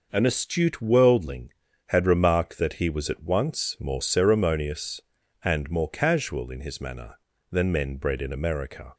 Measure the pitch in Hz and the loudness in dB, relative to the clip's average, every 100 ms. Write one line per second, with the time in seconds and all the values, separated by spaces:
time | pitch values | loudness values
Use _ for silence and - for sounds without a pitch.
0 | _ 101 123 - - - 170 - 110 123 | _ 0 0 0 -6 0 0 -2 2 6
1 | 127 123 76 65 60 _ _ _ _ 92 | 8 6 0 -10 -12 _ _ _ _ 2
2 | 90 87 87 85 82 - 80 - 87 76 | 4 4 6 4 0 -4 -4 -2 -2 -2
3 | - - 80 92 147 - - - 71 65 | -6 -6 0 0 0 -4 -8 -6 -6 -6
4 | - 90 95 110 87 80 73 76 - - | -2 2 4 4 2 0 -4 -6 -10 -14
5 | _ _ _ _ 92 78 71 82 80 - | _ _ _ _ -2 -2 0 -2 -2 -2
6 | 151 165 - 69 62 64 71 - 67 62 | 0 0 -2 -6 -8 -8 -10 -10 -10 -10
7 | 57 - _ _ _ 90 92 82 69 67 | -14 -18 _ _ _ 0 2 0 -2 -4
8 | 73 65 67 69 82 73 67 - 64 | -4 -2 -4 -4 -4 -4 -6 -12 -18